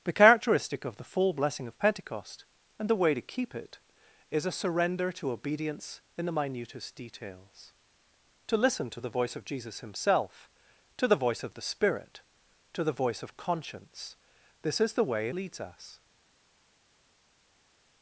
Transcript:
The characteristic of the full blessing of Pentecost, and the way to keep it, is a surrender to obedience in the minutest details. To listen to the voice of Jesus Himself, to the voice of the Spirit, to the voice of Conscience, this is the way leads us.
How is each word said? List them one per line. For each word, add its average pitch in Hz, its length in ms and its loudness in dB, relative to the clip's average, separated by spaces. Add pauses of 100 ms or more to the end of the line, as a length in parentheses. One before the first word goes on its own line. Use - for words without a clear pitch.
The 175 100 -2
characteristic 208 680 8
of 117 120 -6
the - 80 -14
full 185 300 2
blessing 139 340 -2
of 113 100 -12
Pentecost, - 680 -2 (340)
and 214 100 -4
the 226 60 4
way 175 180 4
to 123 80 0
keep - 320 -8
it, - 240 -10 (540)
is 156 160 0
a 180 40 -2
surrender 175 600 0
to 160 180 -4
obedience 147 720 -6 (160)
in 170 80 -4
the 175 60 -2
minutest 131 640 -4
details. 98 800 -14 (760)
To 226 100 2
listen 208 340 2
to 117 100 -12
the 117 100 -6
voice 123 240 0
of 117 100 -10
Jesus 117 360 -8
Himself, 117 680 0 (480)
to 254 100 0
the 208 80 8
voice 123 280 0
of 110 100 -10
the - 80 -16
Spirit, - 600 -2 (520)
to - 100 -4
the 151 80 0
voice 127 300 -2
of - 160 -14
Conscience, - 800 -8 (480)
this 156 180 0
is 220 120 2
the 240 100 2
way 113 300 0
leads 185 280 -8
us. - 420 -14 (2000)